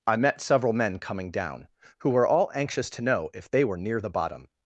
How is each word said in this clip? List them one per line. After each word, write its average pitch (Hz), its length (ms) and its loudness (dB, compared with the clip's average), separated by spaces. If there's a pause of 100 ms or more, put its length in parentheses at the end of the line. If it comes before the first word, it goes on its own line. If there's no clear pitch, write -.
I 113 80 4
met 127 260 0
several 127 320 2
men 107 260 0
coming 95 320 -8
down, 82 360 -6 (320)
who 147 100 0
were 123 180 4
all 170 280 2
anxious 139 360 -4
to - 100 -10
know 113 320 0
if - 180 -14
they 139 120 4
were 98 140 0
near 107 240 -2
the 101 80 -6
bottom. 82 380 -4 (180)